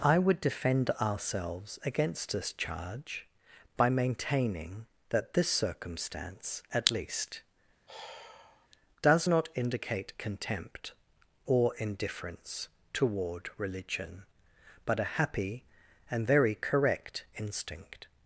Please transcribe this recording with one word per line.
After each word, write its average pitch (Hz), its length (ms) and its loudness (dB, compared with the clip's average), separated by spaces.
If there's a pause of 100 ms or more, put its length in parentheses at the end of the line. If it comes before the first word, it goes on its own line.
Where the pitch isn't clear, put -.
I 151 140 8
would 185 240 4
defend 131 480 2 (100)
ourselves 101 840 -2
against 151 480 -2
this 98 200 -4
charge 87 760 -8 (500)
by 123 120 6
maintaining 117 960 -2 (220)
that - 260 -2
this 175 140 4
circumstance, - 1120 -6 (100)
at 117 180 6
least, - 520 -2 (1600)
does 165 260 6
not 165 300 4
indicate 120 600 -2
contempt - 760 -6 (540)
or 123 320 4
indifference - 880 -6 (240)
toward 92 680 0
religion, 92 640 -6 (600)
but 110 160 2
a - 180 -2
happy 113 460 0 (480)
and 113 160 0
very 131 260 6
correct - 680 0 (160)
instinct. - 680 -8 (180)